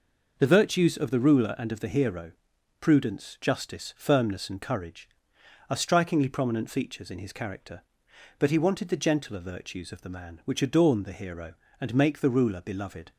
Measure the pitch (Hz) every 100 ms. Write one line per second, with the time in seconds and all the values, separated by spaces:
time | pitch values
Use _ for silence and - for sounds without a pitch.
0 | _ _ _ _ 135 185 202 - 170 -
1 | 139 127 139 139 104 - 113 110 107 127
2 | 127 87 82 _ _ _ _ _ - 147
3 | 123 98 - - - 127 - 85 - -
4 | - 139 113 92 - 95 - 120 85 -
5 | - _ _ _ - - _ 123 - 175
6 | 170 160 131 - 127 113 117 139 - -
7 | 95 92 98 - 110 95 - 90 _ _
8 | _ - - _ 143 160 170 190 180 160
9 | 165 151 - 101 90 90 - 92 87 87
10 | 92 92 87 82 - 127 135 160 170 113
11 | 98 90 95 85 82 - _ _ 127 123
12 | 151 143 143 123 120 90 107 95 98 87
13 | 80